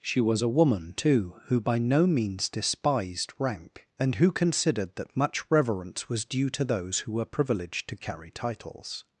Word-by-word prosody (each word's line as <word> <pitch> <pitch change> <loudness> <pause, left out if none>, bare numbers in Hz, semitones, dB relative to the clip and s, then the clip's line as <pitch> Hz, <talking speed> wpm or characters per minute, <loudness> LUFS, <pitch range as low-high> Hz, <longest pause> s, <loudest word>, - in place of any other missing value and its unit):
She - - 0
was 110 -2 +3
a 120 - +2
woman, 115 - +3
too, 120 - +2
who 125 -3 +1
by 120 +2 +1
no 135 +9 +4
means 110 - 0
despised 110 -5 -1
rank, - - -6
and 130 -1 +1
who 180 +4 +5
considered 155 - +1
that - - -10
much 145 +2 -1
reverence 110 - +1
was 115 -2 -2
due 135 +3 -1
to 140 +2 -2
those 95 -7 -1
who - - -9
were 115 +1 -1
privileged 115 - -2
to - - -7
carry 80 0 -10
titles. 120 -3 -8
120 Hz, 175 wpm, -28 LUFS, 100-140 Hz, -, who